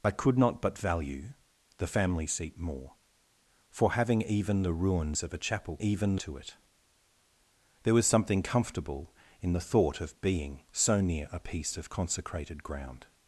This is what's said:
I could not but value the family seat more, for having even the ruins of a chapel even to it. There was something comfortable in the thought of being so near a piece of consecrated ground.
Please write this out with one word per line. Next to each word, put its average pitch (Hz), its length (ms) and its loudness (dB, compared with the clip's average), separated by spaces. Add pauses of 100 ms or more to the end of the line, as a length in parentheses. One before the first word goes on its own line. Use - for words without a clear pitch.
I 104 80 2
could 131 260 2
not 120 260 4
but 101 160 -2
value 82 540 -2 (440)
the 92 80 -2
family 90 400 0
seat 78 320 -6
more, 69 380 -6 (720)
for - 240 2
having 117 300 2
even 101 400 2
the 90 100 2
ruins 82 480 0
of 82 100 -8
a 87 60 -8
chapel 92 400 -6
even 101 400 0
to 76 200 -6
it. - 200 -18 (1300)
There 113 100 6
was 117 120 6
something 101 360 4
comfortable 82 720 -4 (260)
in 87 140 0
the 87 80 0
thought 85 400 2
of - 180 -10
being 73 520 -2
so 104 280 2
near 82 320 0
a 90 80 -6
piece - 380 -6
of 82 120 -12
consecrated 85 720 -6
ground. 67 440 -10 (220)